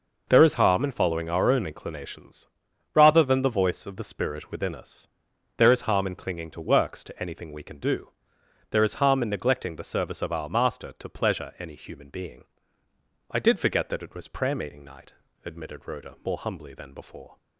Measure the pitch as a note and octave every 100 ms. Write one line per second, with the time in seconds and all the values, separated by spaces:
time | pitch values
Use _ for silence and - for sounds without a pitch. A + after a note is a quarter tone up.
0 | _ _ _ C3 D#3 - G#2 F#2 C#3 -
1 | F2+ E2 E2 F2 G#2+ C3 F2 - E2+ D#2
2 | - - - - - _ _ _ _ D#3
3 | D3+ D#3 C3+ C3 C3 G#2 F#2 - - G2
4 | G#2+ - E2+ D2+ - E2 F#2+ D2 - -
5 | _ _ _ _ _ - A#2 B2 - G2
6 | F#2+ F2+ - E2+ E2 E2 E2 C3 D#2+ -
7 | - - F2+ E2 E2 D2+ - C#2+ C3+ C#3
8 | - _ _ _ _ _ _ A2 G#2+ -
9 | C#3 C3+ A#2 G2+ B2 B2+ F2+ D#2+ E2+ G#2
10 | F2+ F2+ E2 E2 D2+ G#2+ B2 - - -
11 | - - A2 G2 C#2 - E2+ D2 - D2+
12 | C#2+ F2+ F2 B1+ - _ _ _ _ _
13 | _ _ _ A#2 A3+ A#3 A2+ F2+ - E2
14 | E2 F2+ - - B2+ C#3 D2+ C#2+ C#2 C#2
15 | - _ _ _ F2+ E2 D#2+ D2 - D2
16 | C#2 C#2 - F2+ A2+ E2+ C#2+ C2+ C#2+ C#2
17 | - D2 C2 - _